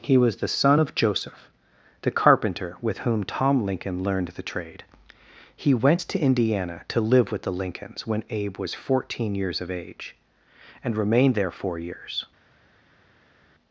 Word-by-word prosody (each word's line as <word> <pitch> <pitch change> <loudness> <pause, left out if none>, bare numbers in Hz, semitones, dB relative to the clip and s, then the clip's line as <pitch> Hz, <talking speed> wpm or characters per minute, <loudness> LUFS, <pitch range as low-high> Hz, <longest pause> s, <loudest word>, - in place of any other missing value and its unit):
He 135 -3 +5
was 120 -5 +4
the - - -3
son 140 +2 +5
of 155 -3 +1
Joseph, 105 -3 -1 0.5
the - - +1
carpenter - - +3
with - - -2
whom 110 -4 0
Tom 135 +2 +1
Lincoln 95 -1 -4
learned 95 -2 -1
the 90 +2 -10
trade. 85 -3 -8 0.7
He 140 - +3
went 140 +9 +4
to 180 +2 -3
Indiana 110 - +1
to 115 - 0
live 120 +2 +4
with - - -4
the - - -2
Lincolns 90 -1 -7
when 110 -1 -2
Abe 100 -2 -4
was 95 -3 -4
fourteen 120 -5 -2
years 95 -2 -2
of 90 - -7
age, 90 -2 -9 0.7
and 115 -3 -2
remained 115 +4 +4
there 95 -4 0
four 90 -4 -5
years. 85 +1 -6
105 Hz, 160 wpm, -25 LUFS, 95-125 Hz, 0.7 s, He